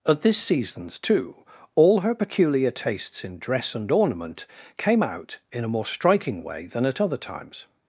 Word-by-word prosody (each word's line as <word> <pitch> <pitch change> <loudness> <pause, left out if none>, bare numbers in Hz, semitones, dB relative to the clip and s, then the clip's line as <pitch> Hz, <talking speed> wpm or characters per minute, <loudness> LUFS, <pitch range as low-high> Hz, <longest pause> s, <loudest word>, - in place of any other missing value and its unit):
At 155 -1 +3
this 220 -1 +5
seasons, 95 - -1
too, - - -1 0.3
all 185 +7 +7
her 225 +5 0
peculiar 150 - +1
tastes - - -6
in 90 -1 -11
dress 125 +8 -3
and 110 -3 -5
ornament 85 -1 0 0.3
came 220 +2 +3
out 435 - -6
in 120 -1 -5
a - - -4
more 110 -1 -2
striking 185 - +1
way - - -10
than 120 +7 -2
at 135 +9 -1
other 205 - 0
times. - - -12
135 Hz, 175 wpm, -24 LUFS, -, 0.3 s, all